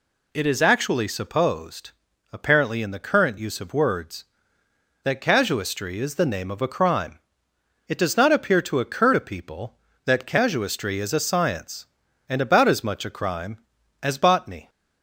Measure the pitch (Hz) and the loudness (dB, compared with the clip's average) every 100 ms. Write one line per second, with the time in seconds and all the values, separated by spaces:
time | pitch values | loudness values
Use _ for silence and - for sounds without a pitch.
0 | _ _ _ 147 147 131 165 240 - 139 | _ _ _ -2 0 4 4 4 0 -2
1 | 107 - 104 151 170 82 80 - - _ | -2 -4 -2 2 2 0 -8 -16 -20 _
2 | _ _ _ 107 - 151 123 113 104 98 | _ _ _ -10 2 4 4 -2 -4 -8
3 | - 202 165 98 107 - 92 139 143 90 | 0 2 2 -2 -8 -8 -6 0 2 0
4 | 80 - - _ _ _ _ _ _ _ | -6 -16 -18 _ _ _ _ _ _ _
5 | 135 135 156 220 240 127 92 - 92 95 | -4 -2 2 2 2 -2 -4 -8 -8 -6
6 | 143 - 156 98 92 101 131 - 185 131 | -6 0 0 0 -4 -4 -6 0 0 0
7 | 78 - _ _ _ _ _ _ _ 160 | -4 -12 _ _ _ _ _ _ _ -2
8 | 170 - 285 294 - 185 - 139 113 - | 0 4 4 4 2 0 2 -2 -2 2
9 | 247 208 - 92 - 80 120 _ _ _ | 2 2 -2 -10 -10 -12 -12 _ _ _
10 | - 127 - - 247 147 98 - 104 98 | 0 0 2 0 2 0 -4 -4 -4 -4
11 | 104 156 - 180 160 82 - - - _ | -2 -4 -2 0 0 -4 -10 -16 -18 _
12 | _ _ _ 131 131 190 262 135 110 95 | _ _ _ -4 4 6 6 2 -2 -6
13 | 104 - 98 87 90 110 _ _ _ _ | -8 -4 -4 -4 -8 -12 _ _ _ _
14 | 139 139 180 185 - 85 - _ _ _ | -6 2 4 4 -2 -16 -16 _ _ _